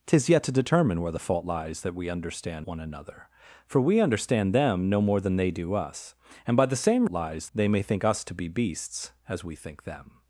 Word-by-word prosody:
'Tis 155 -5 +4
yet 165 -3 +7
to - - -2
determine 130 - +3
where 85 -1 -3
the 80 - -6
fault 90 -2 -2
lies 80 -2 -6
that 90 -2 -5
we 90 -1 -6
understand 85 -2 -7
one 85 -3 -9
another, 75 -2 -13 0.4
for 140 - +2
we 185 - +4
understand 110 - +2
them 120 -9 +3
no 100 +1 +3
more 100 -1 +3
than 95 -1 -1
they 90 -1 +1
do 85 +3 -5
us; 105 - -6 0.3
and 120 - +2
by 135 +1 +7
the 135 0 -2
same 220 - +3
lies 80 - -6
they 105 -1 +2
may 105 -1 +2
think 100 -1 -2
us 110 0 +2
to - - -11
be 90 0 -7
beasts 85 - -4 0.2
as - - -6
we 80 -2 -10
think 75 0 -15
them. - - -14
95 Hz, 225 wpm, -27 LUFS, 85-120 Hz, 0.4 s, yet